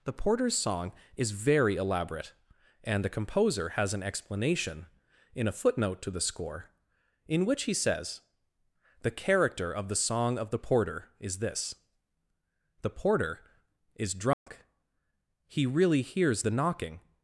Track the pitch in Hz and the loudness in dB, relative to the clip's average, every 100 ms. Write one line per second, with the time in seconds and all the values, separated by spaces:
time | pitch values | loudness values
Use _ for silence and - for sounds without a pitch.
0 | - - 202 240 247 - - 90 87 - | -8 -2 0 2 2 0 0 -2 -4 -10
1 | - - 117 101 117 151 113 90 95 90 | -16 -4 -4 0 4 6 4 4 2 0
2 | 80 80 - _ _ _ _ _ - 101 | -2 -6 -10 _ _ _ _ _ -2 0
3 | 95 - 107 196 220 110 82 - 101 104 | 0 -2 -2 2 2 2 -2 0 0 -2
4 | 98 - _ 101 127 175 - 78 87 _ | -4 -6 _ -2 0 0 -4 -8 -16 _
5 | _ _ _ 127 110 - - - 104 92 | _ _ _ -2 -2 2 2 2 -2 -2
6 | - 90 - - 80 76 - _ _ _ | -6 -4 -4 -4 -8 -8 -14 _ _ _
7 | _ _ - 160 196 277 - 196 - 80 | _ _ -2 0 2 0 -2 0 0 0
8 | 78 - _ _ _ _ _ _ _ _ | -4 -12 _ _ _ _ _ _ _ _
9 | 120 - - 190 139 - 87 101 98 101 | -6 -4 2 4 4 0 -4 -4 -2 -2
10 | - 113 120 123 110 117 - 127 90 80 | 0 0 0 0 -2 -4 2 4 4 -4
11 | - _ 101 92 107 - - - _ _ | -14 _ -8 -4 -4 -4 -8 -10 _ _
12 | _ _ _ _ _ _ _ _ 107 - | _ _ _ _ _ _ _ _ -8 -2
13 | 190 208 82 - - _ _ _ _ - | 0 2 0 -6 -16 _ _ _ _ -6
14 | 107 95 110 143 - - _ _ _ _ | -6 -2 0 -2 -4 -20 _ _ _ _
15 | _ _ _ _ _ - 131 143 185 147 | _ _ _ _ _ 0 0 4 4 4
16 | 123 190 165 107 110 113 160 - 82 85 | 0 0 2 2 0 0 0 -2 -8 -10
17 | _ _ | _ _